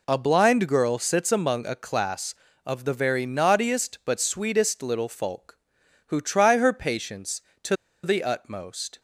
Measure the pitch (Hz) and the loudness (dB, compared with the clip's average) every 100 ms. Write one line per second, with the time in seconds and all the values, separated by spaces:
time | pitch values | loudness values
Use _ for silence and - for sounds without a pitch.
0 | - 135 135 165 214 247 175 139 120 120 | 0 0 2 4 6 4 2 2 2 0
1 | - 170 - 220 151 120 113 127 - 123 | 0 -2 0 0 0 -2 -4 -10 -4 -2
2 | 98 95 - - _ _ - 127 127 135 | -2 -4 -10 -12 _ _ -8 -6 -4 -2
3 | 131 127 127 131 170 208 233 247 - - | 0 0 -2 0 4 4 2 -2 -4 -8
4 | - 123 - 185 214 220 208 - 127 117 | -6 -2 -2 -4 0 0 0 -2 -4 -4
5 | 117 - 98 90 - _ _ _ _ _ | -4 -4 -6 -6 -16 _ _ _ _ _
6 | _ 151 - 196 208 233 254 - - 113 | _ -4 0 4 6 6 2 2 -2 -2
7 | - 101 98 - _ _ - 196 _ _ | -6 -12 -10 -10 _ _ -4 -4 _ _
8 | 170 196 123 120 - 104 90 - - - | -2 -2 0 -4 -6 -10 -10 -10 -12 -12